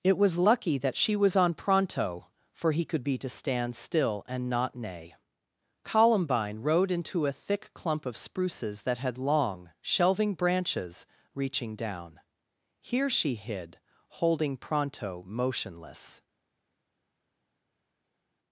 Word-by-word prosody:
It 190 0 +5
was 195 -4 +4
lucky 180 - +4
that 130 -1 -1
she 215 - +3
was 200 -2 +4
on 180 -3 +5
Pronto, 195 - 0 0.2
for 165 - +1
he 165 +2 0
could 155 -6 -3
be 135 -2 -1
to 130 - -6
stand 120 -2 -3
still 115 - -1
and 125 0 -4
not 125 +1 0
neigh. 90 -8 -9 0.7
Columbine 165 - +3
rode 160 +9 +3
into 170 -3 -1
a 140 - -3
thick 205 +1 -3
clump 155 -4 -3
of 120 - -5
spruces 120 - -4
that 125 +3 -1
had 130 0 -4
long, 125 - 0
shelving 195 +3 +3
branches, 180 - -1 0.3
reaching 135 -5 -2
down. 90 -7 -7 0.6
Here 270 +3 0
she 145 - +3
hid, 100 -6 -8 0.3
holding 160 -5 0
Pronto 130 - -3
motionless. 100 -5 -5
140 Hz, 125 wpm, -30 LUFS, 115-180 Hz, 0.7 s, It